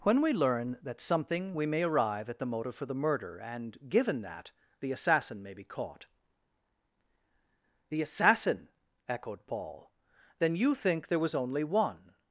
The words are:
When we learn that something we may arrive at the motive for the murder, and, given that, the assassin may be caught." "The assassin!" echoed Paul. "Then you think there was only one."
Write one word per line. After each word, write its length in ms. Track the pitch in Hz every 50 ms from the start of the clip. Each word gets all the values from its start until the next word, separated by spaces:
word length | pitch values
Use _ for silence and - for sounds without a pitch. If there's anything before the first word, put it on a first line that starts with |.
| -
When 180 | 196 226 277
we 120 | 302 320 277
learn 440 | 180 147 131 123 117 120 123 123 -
that 180 | - 139 117 -
something 580 | - - 175 160 147 - 170 175 185 190 185
we 120 | 156 151
may 160 | 151 156 160
arrive 460 | 175 170 156 143 113 107 104 104 110 113
at 100 | 117 -
the 80 | 131
motive 280 | 123 117 113 113 127 117
for 120 | - 143
the 80 | 123 131
murder, 460 | 135 143 156 147 127 104 87 85 92
and, 360 | 107 113 120 120 117 117 110 - 139 131
given 320 | 151 226 262 233 156 120
that, 320 | 101 90 85 85 - - _ _ _ _ _ _
the 120 | - 131
assassin 500 | 131 - - 175 160 147 - - 120 101
may 120 | 98 98 98
be 100 | 98 98
caught." 420 | _ - - 120 85 71 - - _ _ _ _ _ _ _ _ _ _ _ _ _ _ _ _ _ _ _ _ _ _ _ _ _ _ _ _ _ _ _ _ _ _ _ _ _
"The 140 | 151 151
assassin!" 640 | 156 - - - 170 190 226 - - 190 120 87 - - _ _ _ _ _ _ _ -
echoed 380 | 123 120 - 117 104 98 _
Paul. 440 | - 120 107 90 80 76 73 - _ _ _ _ _ _ _ - _ _ _
"Then 160 | 170 165 165
you 200 | 175 233 285 285
think 340 | - - 190 165 160 143 -
there 100 | 175 160
was 160 | 165 156 156
only 300 | 139 127 127 131 147 151
one." 480 | 151 175 220 202 127 90 80 - - _ _ _ _